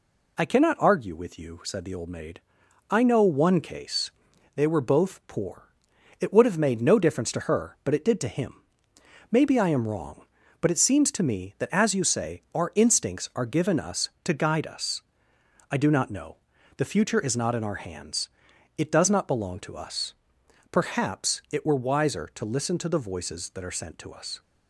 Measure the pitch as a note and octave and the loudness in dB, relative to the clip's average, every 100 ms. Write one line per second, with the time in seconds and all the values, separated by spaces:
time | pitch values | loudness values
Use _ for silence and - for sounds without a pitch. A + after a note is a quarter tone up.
0 | _ _ _ - D#3 A#3+ E4 - D#3+ G3+ | _ _ _ -4 2 4 4 4 4 4
1 | G#2 D#2+ F2 - E2 E2+ - G2+ F2+ F2+ | -2 -8 -10 -12 -14 -12 -8 -8 -8 -10
2 | E2+ F2 D#2 F2+ _ _ _ _ _ G#3 | -8 -10 -12 -16 _ _ _ _ _ 2
3 | B3 A#3 G3+ C#3 E3 F3+ - D3+ - - | 4 6 4 4 4 4 0 -14 -6 -6
4 | - _ _ _ _ - D3+ D#3+ A#2 D3 | -6 _ _ _ _ -2 0 0 2 2
5 | F#3 - - - F#2 - _ _ _ _ | 2 -4 -10 -8 -8 -10 _ _ _ _
6 | _ _ F#3 G3 A#3+ E3 D3 A2+ A#2+ A3+ | _ _ 4 6 6 4 0 2 4 6
7 | E3+ - A#2 - - B2+ D#2+ - - C#3+ | 4 0 -4 -4 0 -2 -2 -6 -2 0
8 | - A#3 A#2 - A2 - _ _ _ _ | 2 0 -2 -4 -8 -12 _ _ _ _
9 | _ - _ A#3 C#4+ B3+ F#3 C#3 A2 G#2 | _ -20 _ 2 4 4 4 2 0 -4
10 | C#2 - _ _ _ _ E3 E3+ - C#4+ | -8 -16 _ _ _ _ 0 2 4 4
11 | C#4+ - D#3 G2 F#2+ _ B2+ F3 A3 G3 | 2 2 0 0 -6 _ -2 2 2 2
12 | E3+ - D#2+ E2+ _ D3 E3+ - A#3 - | 0 -2 -4 -10 _ -6 -2 4 4 4
13 | G#2 F2+ - - B2 D3 F3+ D#3 E2 - | 0 -8 -8 -6 -2 0 0 0 -2 -6
14 | - _ - D3 D#3 D#3 C#3+ - - - | -6 _ -4 0 0 0 -4 -8 -8 -8
15 | _ _ _ _ _ _ _ C#3+ D3 D3 | _ _ _ _ _ _ _ 2 4 4
16 | - F#2+ D#2+ - _ _ _ - C3+ G3+ | 0 -8 -10 -18 _ _ _ -6 -2 0
17 | G#3+ A3+ C3+ A#2+ A#2 A#2 G#2+ G2 F#2 D2+ | 2 0 0 -2 0 -2 -4 -8 -10 -14
18 | D2+ - - _ _ _ _ - D3+ D#3 | -10 -8 -8 _ _ _ _ -6 2 4
19 | F#3 G3+ - B2+ F#2+ F2+ - D2 E2 - | 4 2 0 -4 -4 -8 -12 -14 -12 -10
20 | - _ _ _ _ _ _ F#3 - - | -10 _ _ _ _ _ _ -2 0 -2
21 | D#3+ G2 - - _ D3 - C#3+ B2 C#3+ | -2 -2 -6 -6 _ -4 0 0 0 0
22 | D3+ F#2+ D2+ - G#2+ C3 - F3 E3+ E3 | 0 -2 -10 -8 -4 -4 -2 -4 -2 -4
23 | G#2 F#2 - E2+ - - F2+ - F2 - | -4 -8 -8 -10 -12 -10 -10 -10 -12 -14
24 | F#2+ - - - _ _ | -18 -16 -14 -14 _ _